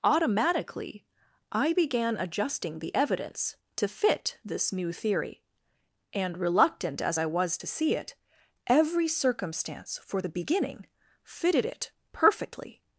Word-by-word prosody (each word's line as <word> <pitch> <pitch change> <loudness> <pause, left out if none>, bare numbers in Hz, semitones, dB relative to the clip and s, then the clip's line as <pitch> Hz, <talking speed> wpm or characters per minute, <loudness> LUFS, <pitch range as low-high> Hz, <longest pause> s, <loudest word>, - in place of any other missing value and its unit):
Automatically, 320 - +1 0.5
I 320 - +2
began 240 -10 +1
adjusting 180 - -3
the 160 - -7
evidence 285 - 0 0.2
to - - +1
fit 425 - +1
this - - -1
new 180 -3 -3
theory, 205 +5 -2 0.7
and 185 -4 -2
reluctant 175 - +3
as 165 - 0
I 160 - +1
was 175 +2 0
to - - -11
see 315 -1 +1
it, - - -7 0.5
every 320 +6 +4
circumstance 250 - -1
for 195 - -2
the 185 -1 -3
beginning 180 - -2 0.4
fitted 350 +1 +1
it - - -5 0.2
perfectly. 430 - +2
215 Hz, 125 wpm, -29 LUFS, -, 0.7 s, every